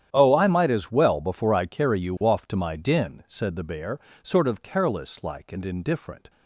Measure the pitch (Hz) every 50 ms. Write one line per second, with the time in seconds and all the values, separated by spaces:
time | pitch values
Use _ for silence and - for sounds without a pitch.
0 | _ _ - 135 143 131 135 156 190 196 170 175 175 143 120 107 - - 110 131
1 | 160 123 82 76 76 92 90 - 113 110 107 92 90 90 - - 147 135 110 95
2 | 90 90 92 92 104 113 107 92 - - 110 95 90 82 80 78 80 131 156 165
3 | 117 82 82 - - _ - - 117 98 85 92 85 78 82 78 78 98 123 -
4 | _ - - _ _ - - 180 156 127 110 - - - - 190 190 156 104 85
5 | 67 - - - - 82 73 69 - - 85 95 90 95 90 90 87 143 165 -
6 | - - - - _ - _ _ _